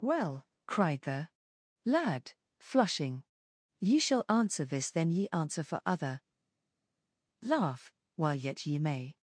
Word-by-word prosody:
"Well," 220 - 0 0.2
cried 155 -9 +1
the 140 +3 -4 0.6
lad, 320 +8 +1 0.3
flushing, 150 - +1 0.6
"ye 230 +11 +5
shall 265 -6 +3
answer 210 -7 +3
this 135 0 -2
then 165 -1 +1
ye 195 +4 +1
answer 165 -1 -1
for 140 - -4
other. 140 -7 -1 1.2
Laugh 230 - 0 0.2
while 155 -4 +2
yet 135 +1 -5
ye 145 -1 -1
may!" 145 -2 -3
160 Hz, 120 wpm, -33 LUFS, 140-215 Hz, 1.2 s, ye